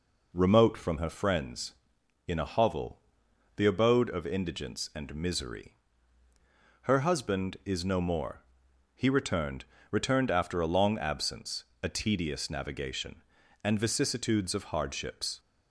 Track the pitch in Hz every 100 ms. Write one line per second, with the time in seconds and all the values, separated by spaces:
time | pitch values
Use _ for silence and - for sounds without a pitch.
0 | _ _ _ 85 92 110 113 - - 78
1 | 82 - 101 87 64 62 - _ _ _
2 | _ _ - 82 69 - 113 73 58 -
3 | _ _ _ _ _ - 104 92 113 123
4 | 120 85 76 95 85 - 65 - - 78
5 | 71 73 87 85 62 53 50 _ _ _
6 | _ _ _ _ _ _ _ _ - 135
7 | 156 170 110 95 95 - 101 92 92 92
8 | 87 82 62 - _ _ _ _ _ _
9 | 127 135 131 90 73 65 - - _ -
10 | - 131 127 87 85 90 82 90 101 110
11 | 76 71 - 69 - - - _ 87 -
12 | 110 101 82 67 - 71 71 69 67 -
13 | - - _ _ _ _ 104 107 110 -
14 | 143 - - 107 92 101 - 80 71 -
15 | 67 - - - _ _ _